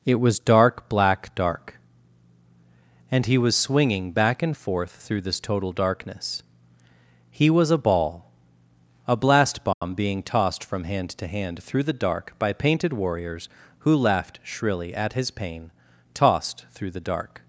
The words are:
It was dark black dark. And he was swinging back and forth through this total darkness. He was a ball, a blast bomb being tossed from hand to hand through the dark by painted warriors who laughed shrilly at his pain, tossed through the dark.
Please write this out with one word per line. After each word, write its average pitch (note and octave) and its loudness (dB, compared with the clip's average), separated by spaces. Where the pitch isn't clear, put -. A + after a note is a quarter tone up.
It B2 2
was A#2+ 4
dark A#2 6
black G2 2
dark. - -4
And B2+ 0
he B2+ 4
was A#2+ 2
swinging A#2+ 0
back A2 2
and D#3+ -2
forth F2 -4
through G#2 -4
this F#2 -6
total G2 -4
darkness. F#2+ -6
He D3+ 2
was E3 2
a E3 2
ball, E2+ 0
a B2 0
blast C#3 2
bomb F#2 -4
being G2 -2
tossed G2 -2
from F#2 -8
hand F#2 -6
to - -10
hand F2+ -8
through C3+ -2
the D3+ -4
dark F2+ -4
by G2+ 0
painted D#3+ 0
warriors E2+ -6
who D#3 2
laughed G#2 0
shrilly F2+ -6
at G#2+ -4
his B2+ -4
pain, E2 -10
tossed G2 0
through F#2+ -8
the F#2 -10
dark. F2 -6